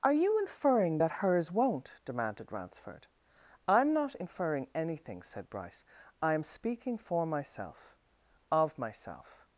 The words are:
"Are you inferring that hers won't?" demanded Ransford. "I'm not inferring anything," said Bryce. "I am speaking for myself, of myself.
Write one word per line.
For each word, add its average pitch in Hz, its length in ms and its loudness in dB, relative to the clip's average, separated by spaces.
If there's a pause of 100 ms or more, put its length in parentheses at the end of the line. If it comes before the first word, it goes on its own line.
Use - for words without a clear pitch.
"Are 277 100 6
you 392 260 4
inferring 226 600 2
that 160 140 2
hers 180 400 2
won't?" 196 540 0
demanded 117 480 -4
Ransford. - 540 -10 (600)
"I'm 254 260 6
not 294 220 0
inferring 160 580 -2
anything," 160 500 -6
said - 260 -12
Bryce. 92 340 -10 (400)
"I 160 120 2
am 156 80 0
speaking 233 540 -4
for 170 300 -2
myself, 139 720 -6 (540)
of 156 280 2
myself. - 680 -10 (140)